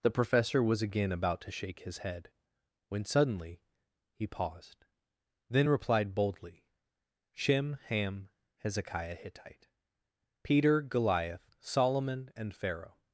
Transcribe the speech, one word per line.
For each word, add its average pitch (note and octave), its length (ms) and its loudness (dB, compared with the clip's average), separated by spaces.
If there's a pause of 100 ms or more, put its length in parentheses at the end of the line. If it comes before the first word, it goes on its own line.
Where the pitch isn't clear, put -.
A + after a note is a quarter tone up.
The A#2 80 4
professor A#2+ 520 2
was A2 180 2
again G#2 300 0
about F2 300 -2
to - 100 -10
shake - 300 -8
his - 180 -10
head, F2 320 -8 (580)
when G#2 160 -4
suddenly F#2+ 560 0 (520)
he A2 120 -4
paused, - 600 -8 (640)
then C#3 200 4
replied A2 460 2
boldly, G2+ 540 -2 (640)
"Shem, C#3+ 420 0 (140)
Ham, G2 420 -2 (280)
Hezekiah, F2 580 -6
Hittite, - 520 -18 (720)
Peter, D3+ 380 6
Goliath, F#2+ 680 0 (100)
Solomon C3 760 0
and G#2+ 200 -8
Pharaoh." E2+ 400 -6 (180)